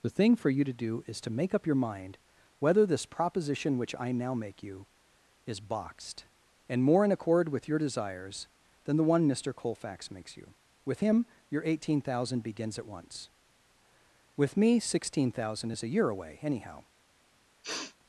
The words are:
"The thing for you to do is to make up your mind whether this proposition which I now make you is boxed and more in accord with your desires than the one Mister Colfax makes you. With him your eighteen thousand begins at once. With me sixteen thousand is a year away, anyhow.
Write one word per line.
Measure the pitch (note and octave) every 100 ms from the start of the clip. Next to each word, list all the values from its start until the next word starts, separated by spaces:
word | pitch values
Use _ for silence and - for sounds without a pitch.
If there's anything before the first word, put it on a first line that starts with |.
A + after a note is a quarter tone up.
"The | A#2+
thing | - G#3+
for | A#3 D3
you | C3+
to | C#3
do | A#2+ A2+ A#2
is | - A2
to | -
make | A2+ F#3+
up | G#3
your | E3
mind | C3+ A#2 G2 F#2 - _ _ _ _
whether | C#3+ F#3+
this | G#3 C#3
proposition | - - E3+ F#3+ D3 C#3 D#3+ B2+
which | A2+ -
I | B2
now | B2 B2
make | B2+ G#2 -
you | G#2 F#2+ G2 _ _ _ _ _
is | - G#2
boxed | G#2 A2 E2+ - - - - _ _ _ -
and | B2
more | C3 F3
in | G#3
accord | F#3+ - E3+ E3
with | C3 -
your | D#3
desires | D3 A#2+ G#2 F#2 F#2+ - - _ _ _
than | - D3+
the |
one | D#3+ E3 D#3
Mister | B2+ C#3
Colfax | - A#2+ A2 A2 F#2 -
makes | F#2+ -
you. | - - - _ _
With | C3+ B2
him | G#3 A3+ A#3 _ _
your | D3
eighteen | D#3+ D#3 - D3+
thousand | C3+ B2 B2 B2+
begins | A2+ G#2 A2 G#2
at | A2+
once. | F#2+ - - - _ _ _ _ _ _ _ _ _ _ -
With | C#3
me | - A3+ A#3+
sixteen | - E3+ - - B2+
thousand | A2+ A2 G#2+ A#2
is | A2+
a | A2+
year | F#3 D#3+
away, | F#2+ D#2+ D2
anyhow. | D3+ B2 F#2 D2 _ _ _ _ _ _ _ _ - - - _